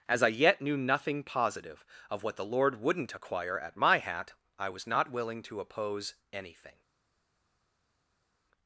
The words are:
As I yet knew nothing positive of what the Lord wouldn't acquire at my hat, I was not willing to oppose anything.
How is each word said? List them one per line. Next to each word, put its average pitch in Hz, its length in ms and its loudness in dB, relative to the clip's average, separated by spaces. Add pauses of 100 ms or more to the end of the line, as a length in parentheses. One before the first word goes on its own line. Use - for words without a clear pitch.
As 117 160 4
I 117 40 8
yet 131 340 6
knew 143 160 0
nothing 139 460 0
positive 92 640 -2 (240)
of 104 140 -4
what 107 120 -2
the 98 100 -4
Lord 123 360 2
wouldn't 151 340 -2
acquire 90 460 -4
at 80 180 -10
my 156 220 6
hat, 92 360 -6 (240)
I 98 120 -4
was 95 180 -8
not 139 240 0
willing 117 340 -4
to 104 160 -8
oppose 104 540 -6 (180)
anything. 95 440 -12 (1900)